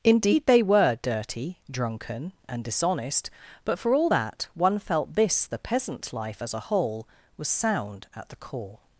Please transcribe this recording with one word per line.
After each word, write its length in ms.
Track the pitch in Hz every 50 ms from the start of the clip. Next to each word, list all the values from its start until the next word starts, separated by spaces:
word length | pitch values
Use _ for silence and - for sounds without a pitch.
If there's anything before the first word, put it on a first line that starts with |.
| _
Indeed 440 | 226 226 226 - 302 311 311 -
they 160 | - 247 240 220
were 340 | 190 202 208 185 135 117 -
dirty, 560 | - 131 117 110 104 - - 117 123 170 180 _ _ -
drunken, 640 | 131 127 123 113 113 110 - - 117 117 147 185 - _ _ -
and 160 | 123 120 110
dishonest, 640 | 120 - - 170 175 185 139 110 139 - - - - - - - - - - _
but 140 | - 180 -
for 160 | - 233 254
all 160 | 294 330
that 400 | 339 202 135 110 110 - - - - _
one 240 | 165 175 185 208
felt 380 | 208 - - 180 156 - - 156
this 300 | 214 220 190 - - -
the 120 | - 135
peasant 560 | - - - 226 254 - - 139 104 - - -
life 300 | 113 107 110 107 -
as 120 | 120 113 -
a 60 | 110
whole 480 | - - 214 196 147 113 110 110 113 _ _ _ _ _ _
was 100 | - 151
sound 600 | - - - - 220 208 151 104 104 101 95 - _ -
at 140 | 113 - _
the 60 | -
core. 440 | _ - - - 123 107 95 107 - _ _ _